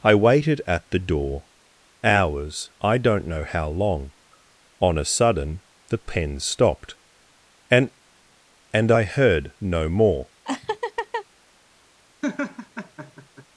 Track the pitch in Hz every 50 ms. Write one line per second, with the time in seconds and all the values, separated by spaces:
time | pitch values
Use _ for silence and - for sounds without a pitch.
0 | - 110 107 101 104 117 131 151 147 156 151 - - - 87 85 - _ - 92
1 | 90 90 85 73 71 69 69 69 - _ _ _ _ _ _ _ _ _ _ _
2 | - 110 104 101 92 80 73 71 73 76 - - - - _ _ - 104 113 131
3 | 120 120 107 98 - 85 82 78 73 - - 85 78 76 76 90 101 104 90 71
4 | 67 67 _ _ _ _ _ _ _ _ _ _ _ _ _ _ 98 90 82 78
5 | 69 - - - 120 117 107 78 69 76 80 92 _ _ _ _ _ _ - -
6 | _ - - 92 80 73 71 69 - - - - 127 95 69 - - - - _
7 | _ _ _ _ _ _ _ _ _ _ _ _ _ _ 123 123 135 - _ _
8 | _ _ _ _ _ _ _ _ _ _ _ _ _ _ - 110 113 110 113 117
9 | 107 87 - 143 139 117 90 76 71 73 _ _ 104 95 87 82 78 78 85 104
10 | 113 104 85 67 65 _ _ _ _ - 269 - - - 415 427 - 427 _ -
11 | 415 _ - 453 392 _ _ _ _ _ _ _ _ _ _ _ _ _ _ _
12 | _ _ _ _ - 277 - - 277 - - - 208 _ _ 233 - - _ -
13 | 139 - _ 147 139 _ _ - 135 _ _